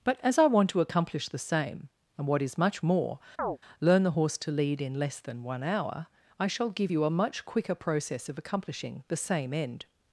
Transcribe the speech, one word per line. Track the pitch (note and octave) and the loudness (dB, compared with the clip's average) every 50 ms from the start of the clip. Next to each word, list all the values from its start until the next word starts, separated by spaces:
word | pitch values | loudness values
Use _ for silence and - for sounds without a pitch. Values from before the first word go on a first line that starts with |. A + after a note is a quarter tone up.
| _ | _
But, | G#3 G#3 - - | 0 -2 2 0
as | B3 B3+ - | 2 6 6
I | D#4 | 6
want | D4+ A#3+ G#3 G3 F3+ | 8 8 6 6 6
to | - F#3 | 4 2
accomplish | D#3+ - - F3 E3+ - - D3+ - - | 0 4 2 0 2 2 -2 -6 -6 -6
the | - | -8
same, | C3 - - E3+ D#3 D3 C3+ - - - - _ _ _ _ _ | -8 -4 -2 0 0 0 -2 -6 -12 -14 -16 _ _ _ _ _
and | - C#3+ | -6 0
what | C#3 C#3+ C#3 | 0 2 2
is | C#3 B2+ - | 0 -2 0
much | - E3+ G3+ - - | 2 2 2 2 0
more, | - D#3+ F#3 F3+ - C#3 - - - - - - C#4 - D#4 - - - - _ | 0 2 2 2 2 -2 -6 -8 -14 -16 -8 -4 -4 -4 -4 -6 -12 -20 -10 _
learn | D3+ E3 F3+ F#3+ F#3+ | 4 6 6 6 6
the | F3+ D3+ | 2 2
horse | E3 D#3 D3+ - - | 2 0 0 -2 -4
to | - D#3+ | -6 -2
lead | D3 C#3+ D3 C#3+ D3 C#3 | 0 0 0 0 0 -2
in | C#3+ C3 C3 C#3 | -4 -4 -2 -4
less | D3 C#3+ - - | -4 -4 -4 -10
than | - - A#2+ A#2+ A#2+ | -12 -12 -12 -10 -8
one | B2 B2+ B2+ | -8 -6 -4
hour, | C3 D#3+ G3+ G#3+ D#3 - - - E3 _ _ _ _ _ _ - | -4 -2 -2 -2 -4 -4 -6 -8 -12 _ _ _ _ _ _ -4
I | F#3 G3+ | -4 -2
shall | - - A#3+ A#3 | 0 -2 -2 -2
give | F#3 - G3+ F3+ | 0 -2 -2 0
you | F3+ D3+ D3+ | 2 2 2
a | D3+ | 2
much | E3 E3+ G3+ B3+ - - - | 2 2 0 -2 -4 -10 -12
quicker | - - A3+ - - F3+ | -2 -2 -2 -2 -2 -6
process | - - E3+ D#3 D3+ - - C3 A#2+ - - | -4 -2 -2 -2 -2 -2 -4 -8 -8 -8 -10
of | C#3 | -10
accomplishing | D#3+ - - - G3 - - C3+ - - A#2+ B2 C3+ - _ | -10 -6 -4 -4 -4 -4 -6 -10 -8 -10 -10 -10 -12 -6 _
the | E3+ | -6
same | - - - G3 D#3 C3+ B2+ C#3 | -6 -2 -2 -2 -2 -2 -2 -4
end. | D#3+ D#3 B2 A#2 - - _ _ _ _ _ | -4 -4 -4 -6 -12 -14 _ _ _ _ _